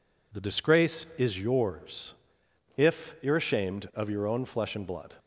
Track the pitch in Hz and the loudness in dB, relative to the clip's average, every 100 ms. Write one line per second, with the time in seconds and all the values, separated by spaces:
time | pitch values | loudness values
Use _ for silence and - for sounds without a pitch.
0 | _ _ _ 101 98 - - 160 165 - | _ _ _ -6 -4 -2 4 6 6 0
1 | - - 123 95 104 131 107 80 - - | -10 0 0 0 0 2 0 -4 -14 -14
2 | - - _ _ _ _ _ - 156 160 | -14 -18 _ _ _ _ _ 4 4 4
3 | - - 135 160 - 117 95 98 - - | -16 -6 0 0 2 0 0 -4 -8 -6
4 | 104 104 104 120 127 117 104 107 92 85 | -4 -2 0 -2 -2 -2 -2 -4 -6 -8
5 | - - | -10 -20